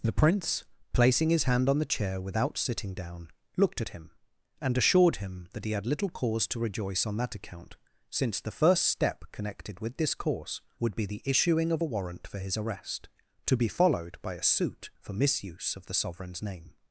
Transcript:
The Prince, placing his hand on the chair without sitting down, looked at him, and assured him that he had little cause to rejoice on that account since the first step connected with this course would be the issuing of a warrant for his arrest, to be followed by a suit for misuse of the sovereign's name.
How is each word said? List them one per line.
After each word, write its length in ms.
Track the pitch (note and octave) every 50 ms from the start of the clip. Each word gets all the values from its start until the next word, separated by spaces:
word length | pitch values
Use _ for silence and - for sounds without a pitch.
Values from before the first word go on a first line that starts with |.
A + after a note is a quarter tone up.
| -
The 100 | A2+ -
Prince, 520 | - D3+ D#3 G3 G3+ - - - - - - - - - _ -
placing 360 | - B2 C3 A#2+ - E3 D#3+
his 140 | E3 D#3+ -
hand 260 | C3 B2 B2 B2+ C3+
on 80 | C#3
the 160 | D3 D#3 C#3 -
chair 260 | - G#2 F#2+ F#2+ F#2+
without 380 | F#2 G2 F2+ G#2+ A#2 D3 -
sitting 380 | - - - A2+ - - G2 F#2
down, 340 | - F2 F2 F2 F2 E2+ - - _ _ _ _
looked 260 | F3 F#3+ - - -
at 100 | A#2 -
him, 260 | - E2+ D#2+ - _ _ _ _ _ _ _ _ _ _
and 160 | D#3 C3 A#2+
assured 400 | B2+ - - - F3+ F3+ F3 -
him 320 | - G2+ F#2+ F#2 F2+ F2 -
that 140 | - G#2+ F#2+
he 60 | G#2+
had 140 | G#2 G2+ G2
little 220 | A#2 D3 - G#3
cause 400 | F3 - - B2+ A#2 A2 A2+ -
to 120 | - - A#2
rejoice 460 | A#2 A2 G2 - G2+ G2 F#2+ - -
on 120 | A2 G2+
that 180 | G#2+ B2 A#2 -
account 400 | G2+ - - - E2+ - - - _ _ _ _ _ _ _
since 300 | - - C3+ A#2 G2+ -
the 180 | - A2+ -
first 280 | - D3+ E3+ F#3 - -
step 400 | - - _ D3+ G#2 - - - -
connected 500 | - - G#2 G#2 - - - - F#2 -
with 160 | A2 A#2 B2+
this 180 | - D#3+ D3 -
course 460 | _ - D#3+ A#2+ D#2+ D2 - - - _ _ _ _
would 160 | A#2 A#2 -
be 100 | - G#2+
the 160 | G2 G#2 G2 -
issuing 460 | C#3 C3+ - - E3+ D#3+ D#3+ E3 E3
of 120 | E3 D3+
a 40 | E3
warrant 400 | D3+ A#2+ G2+ F#2 F2+ F2+ - -
for 140 | - - G2
his 180 | F#2+ G2 F#2
arrest, 520 | G#2+ G#2+ A2+ G2+ - - - - - - - _ _ _ _ _ _ _
to 120 | - C3
be 100 | A2 A#2
followed 500 | G#2 - - F3+ F3+ B2 F2 E2+ F2 - -
by 140 | - G2 F2+
a 80 | E2+ -
suit 480 | - - - F#3 C#3 - _ - - _ _
for 100 | - -
misuse 640 | F#2+ G2+ C3+ C3+ - - - F#2 E2 E2 - - -
of 120 | G2 -
the 60 | - F#2
sovereign's 480 | - - F#2+ E2+ - F#2 F2+ F2+ -
name. 360 | A2+ G2+ F#2+ E2 D#2+ E2+ - _ _ _